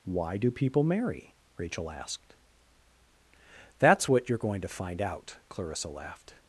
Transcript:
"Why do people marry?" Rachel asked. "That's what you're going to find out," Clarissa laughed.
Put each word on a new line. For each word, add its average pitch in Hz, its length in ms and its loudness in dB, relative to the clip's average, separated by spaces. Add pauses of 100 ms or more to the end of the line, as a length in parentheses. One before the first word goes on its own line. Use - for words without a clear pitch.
"Why 90 340 -2
do 120 140 2
people 139 320 2
marry?" 170 520 -2 (220)
Rachel 85 340 -6
asked. - 440 -12 (1400)
"That's 165 300 6
what 127 220 4
you're 117 80 2
going 101 240 -2
to 90 60 -6
find 90 340 -6
out," - 360 -6 (120)
Clarissa 82 400 -6
laughed. 73 460 -14 (120)